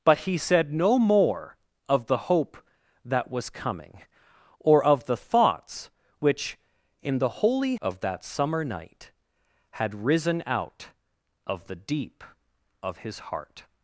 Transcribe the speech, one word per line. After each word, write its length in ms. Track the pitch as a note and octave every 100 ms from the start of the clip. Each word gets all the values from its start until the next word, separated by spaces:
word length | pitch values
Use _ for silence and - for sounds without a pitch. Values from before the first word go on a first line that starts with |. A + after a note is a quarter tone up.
But 160 | - D3+
he 180 | - F3
said 360 | - F3+ D3+
no 240 | D#3 F#3 B3+
more 600 | A3 G#3 D3 F2 D2+ - _ _ -
of 200 | C#3 A#2
the 100 | B2+
hope 400 | - F3 C#3+ - _ _ _ _
that 260 | B2 B2+ -
was 200 | B2 -
coming, 520 | - C3 F2+ D2 - - _ _ _ _ _
or 240 | - D3+
of 220 | C#3 C#3
the 120 | - A#2+
thoughts 720 | - A#3 F#3 E2 - - - _ _ _
which, 380 | D3 C#3 - - _ _ _ _
in 180 | - C3
the 100 | B2+
holy 460 | - G#3+ C4 C4 B3+
of 200 | - F2+
that 240 | G2 F#2
summer 400 | - - C#3+ D#3+
night, 480 | D3 F2+ E2 _ - _ _ _ _ _ _
had 320 | - A2 G2+
risen 380 | A2+ E3 D#3+ E3+ -
out 420 | A#2 E2+ _ - _ _ _ _ _ -
of 200 | F#2+ -
the 100 | F2+
deep 480 | G2 D3+ A2 _ - _ _ _ _ _
of 160 | F#2+ F2
his 200 | A2 G2+
heart. 460 | - D#2+ C#2 - - _